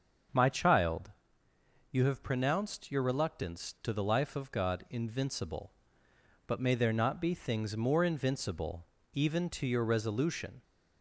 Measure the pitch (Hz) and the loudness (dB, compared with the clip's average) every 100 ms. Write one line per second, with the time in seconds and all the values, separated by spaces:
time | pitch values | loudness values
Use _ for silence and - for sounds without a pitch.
0 | _ _ _ 127 131 - 180 131 85 82 | _ _ _ 2 4 4 4 4 4 0
1 | - - _ _ _ _ _ _ _ 127 | -8 -20 _ _ _ _ _ _ _ 0
2 | 131 131 - 127 131 170 208 - - 139 | 2 0 -4 0 0 0 -4 -8 -4 0
3 | 127 131 160 - 90 85 - - - 104 | 0 0 -2 -2 -6 -6 -12 -8 -4 -2
4 | 101 117 143 143 139 110 92 90 - 123 | 2 2 0 -6 -6 -2 0 -2 -6 -6
5 | 117 117 135 - 82 80 - _ _ _ | -4 -2 -4 -4 -6 -6 -10 _ _ _
6 | _ _ _ _ - 117 127 123 117 113 | _ _ _ _ -6 0 2 4 4 4
7 | 117 175 170 180 - 110 107 107 120 156 | 0 0 -4 -4 -2 -2 -2 0 2 2
8 | 175 151 131 135 - 82 82 85 - _ | 2 2 0 -2 -4 -4 -6 -6 -14 _
9 | _ 143 147 165 175 - 135 120 113 113 | _ 0 0 2 -2 -2 0 0 2 2
10 | 107 104 165 - 92 127 _ _ _ _ | 0 0 0 -2 -10 -14 _ _ _ _